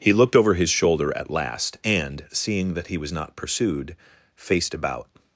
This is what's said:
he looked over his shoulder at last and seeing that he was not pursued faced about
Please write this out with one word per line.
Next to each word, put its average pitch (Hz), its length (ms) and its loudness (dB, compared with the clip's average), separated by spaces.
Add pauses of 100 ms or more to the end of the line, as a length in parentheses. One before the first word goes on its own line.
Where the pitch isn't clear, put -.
he 104 120 4
looked 120 220 6
over 107 200 6
his 87 160 2
shoulder 76 440 2
at - 140 -8
last 71 540 -4
and 76 480 -2
seeing 95 420 -2
that 80 140 -6
he 92 100 -6
was 76 140 -6
not 76 240 -8
pursued 82 600 -2 (400)
faced - 380 -2
about 71 340 -6 (280)